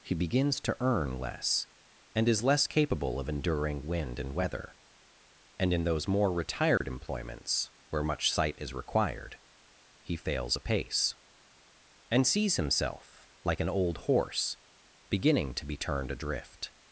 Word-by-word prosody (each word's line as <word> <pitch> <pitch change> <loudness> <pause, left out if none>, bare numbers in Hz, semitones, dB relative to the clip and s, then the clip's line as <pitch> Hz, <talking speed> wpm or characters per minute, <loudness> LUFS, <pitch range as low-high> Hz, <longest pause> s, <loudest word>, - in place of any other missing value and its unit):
He 95 - -3
begins 130 - +2
to - - -1
earn 85 - +1
less, 65 0 0 0.5
and 110 +1 +3
is 115 -2 +4
less 140 +2 +6
capable 145 - +1
of 65 - -6
enduring 75 -1 -2
wind 75 -7 -4
and 70 +1 -6
weather; - - -4 0.8
and 90 -1 +2
in 85 -1 +1
those 80 +1 0
more 100 0 +3
retired 85 -5 +1
employments 65 -1 -3 0.2
where 75 -1 -1
much 75 0 +2
sight - - +1
is 65 - -7
required, 65 -2 -2 0.6
he 85 - -4
fails 60 -6 -1
apace, - - +1 1.0
and 125 +1 +6
sees 210 -2 +4
himself, 70 - -1 0.2
like - - 0
an - - 0
old 90 -4 0
horse, - - +1 0.5
beginning 65 -4 +2
to - - -4
be 75 0 -5
turned 70 -2 -3
adrift. - - -6
80 Hz, 140 wpm, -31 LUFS, 70-105 Hz, 1.0 s, less